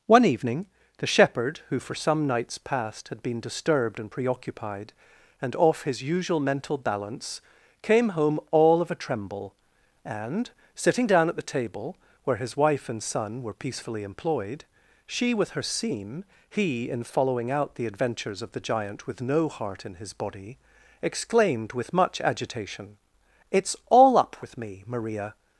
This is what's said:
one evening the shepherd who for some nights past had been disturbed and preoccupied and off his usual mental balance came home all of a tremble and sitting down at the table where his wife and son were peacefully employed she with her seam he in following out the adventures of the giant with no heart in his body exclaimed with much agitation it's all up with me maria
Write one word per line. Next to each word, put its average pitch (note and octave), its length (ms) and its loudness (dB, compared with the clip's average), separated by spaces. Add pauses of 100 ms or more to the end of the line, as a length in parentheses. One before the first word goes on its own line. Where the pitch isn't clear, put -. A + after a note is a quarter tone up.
one A#3 180 8
evening B2 400 0 (320)
the C#3 100 -4
shepherd C#3 600 4
who C3 100 0
for - 160 -8
some D#3 320 0
nights A#2+ 300 -2
past A2+ 500 -6
had A#2 160 -12
been A#2 160 -4
disturbed B2 600 0
and G#2+ 140 -10
preoccupied A#2+ 840 -6 (480)
and B2 140 -4
off D#3+ 300 4
his B2+ 180 -4
usual E3+ 380 -2
mental C#3 380 -2
balance G#2+ 600 -6 (420)
came A3+ 280 4
home D3+ 300 2 (100)
all D#3+ 320 6
of D#3+ 80 -2
a F3 60 -4
tremble G2+ 580 -8 (500)
and A#2 460 -6 (240)
sitting A#3+ 320 2
down E3+ 220 6
at E3+ 80 -4
the D3+ 60 -6
table A#2+ 540 -6 (280)
where B2+ 140 0
his A#2+ 180 -6
wife C#3+ 340 2
and A2+ 140 -6
son A#2 400 -6
were G#2+ 100 -6
peacefully A#2 480 -8
employed A2+ 600 -6 (420)
she A#3+ 280 0
with G3 160 0
her C#3+ 120 -6
seam C3 600 -6 (260)
he C3 400 0
in A#2+ 140 -4
following B2+ 480 0
out C#3+ 240 -2
the A#2+ 100 -2
adventures A2 560 -4
of A2 100 -10
the A#2+ 80 -6
giant G#2+ 460 -4
with B2+ 160 -8
no D3 260 0
heart G2+ 380 -8
in F#2+ 100 -10
his G2+ 180 -14
body G#2 440 -8 (420)
exclaimed D#3+ 720 0
with B2 200 -4
much F3+ 260 0
agitation G#2+ 760 -6 (560)
it's F#3+ 240 0 (140)
all B3 280 8
up - 240 0
with - 160 -14
me G2+ 280 -10
maria A2 500 -6 (240)